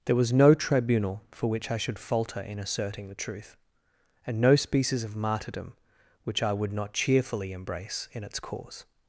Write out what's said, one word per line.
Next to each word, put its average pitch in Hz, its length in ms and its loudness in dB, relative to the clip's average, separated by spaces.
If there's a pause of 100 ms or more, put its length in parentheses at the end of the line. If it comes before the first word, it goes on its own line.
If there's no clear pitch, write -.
There 127 100 2
was 120 180 2
no 139 200 10
tribunal 117 680 2 (100)
for - 180 -4
which 113 200 -4
I 117 80 -2
should 110 220 -6
falter 113 420 -2
in 104 180 -8
asserting 101 480 -6
the 98 80 -14
truth, - 400 -10 (720)
and 113 160 -2
no 131 140 8
species 131 480 -2
of 107 120 -10
martyrdom 107 580 -4 (500)
which - 200 -4
I 107 100 0
would 101 200 -2
not 104 220 -6
cheerfully 117 580 0
embrace 92 600 -8
in 107 120 -10
its - 160 -10
cause. - 460 -12 (240)